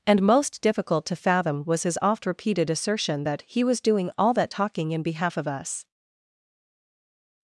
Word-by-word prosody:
And 205 -1 +6
most 240 +9 +4
difficult 200 -7 +1
to 180 - -2
fathom 165 -4 +1
was 165 -1 0
his 175 -2 -1
oft 210 +2 +1
repeated 180 -2 -1
assertion 160 -3 -1
that 150 -1 -3
he 245 0 0
was 250 -2 +1
doing 210 -6 +1
all 220 +5 +4
that 210 - 0
talking 200 -6 -3
in 160 0 -2
behalf 170 +1 -3
of 155 -2 -3
us. 135 -2 -5
180 Hz, 170 wpm, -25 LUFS, 160-210 Hz, -, And